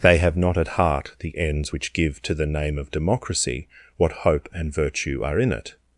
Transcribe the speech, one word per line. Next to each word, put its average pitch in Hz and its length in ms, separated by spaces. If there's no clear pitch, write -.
They 90 160
have 82 180
not 90 220
at 82 120
heart 76 500
the - 180
ends 73 360
which - 220
give 78 300
to - 100
the 76 140
name 76 320
of 71 120
democracy 78 760
what - 260
hope 78 300
and 80 200
virtue 69 500
are 73 160
in 123 120
it. - 240